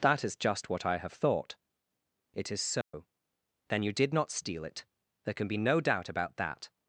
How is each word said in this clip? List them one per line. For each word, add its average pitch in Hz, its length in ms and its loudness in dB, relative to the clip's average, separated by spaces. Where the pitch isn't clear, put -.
"That 143 220 4
is 104 120 -2
just - 320 0
what 90 160 -2
I 90 140 2
have 87 160 -6
thought." - 440 0
"It - 180 -6
is 101 80 -4
so." - 460 -4
"Then 107 140 0
you 104 100 0
did 139 220 2
not 156 160 2
steal 80 340 -6
it. - 220 -12
There 110 100 -4
can 104 140 -2
be 107 100 -2
no 131 240 4
doubt 110 260 0
about 87 300 -4
that." 80 320 -6